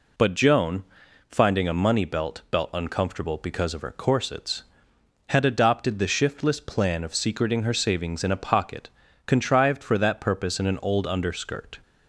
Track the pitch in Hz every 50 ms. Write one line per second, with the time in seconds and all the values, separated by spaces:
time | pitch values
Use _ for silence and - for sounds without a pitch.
0 | _ _ _ - 113 101 90 - 127 143 147 127 87 80 90 95 95 _ - -
1 | - _ - _ _ _ - - 117 104 95 95 90 87 82 87 95 107 120 110
2 | 90 78 - 80 78 76 - - - _ - 85 80 - - 87 85 80 - -
3 | 95 90 - - 80 82 78 76 - 90 - - 90 82 80 78 73 - - -
4 | - 131 135 127 - - - - _ - - - - _ _ _ _ _ _ _
5 | _ _ _ _ _ - - 139 127 139 117 110 117 113 120 - - 127 107 98
6 | 101 87 - - 143 143 - - - 151 147 - _ - - - 101 92 85 82
7 | 82 82 - - - 110 104 - 120 107 117 117 110 117 117 - - 107 95 87
8 | 85 85 85 82 - 95 95 95 - - - 104 - - - - - - _ _
9 | _ _ _ _ _ - 139 127 - - 135 127 135 139 143 - - - 117 98
10 | 104 107 104 - - 107 95 - 98 90 - - 95 95 95 - - 98 101 101
11 | 92 87 92 92 87 87 82 - - - - - - - - - - _ _ _
12 | _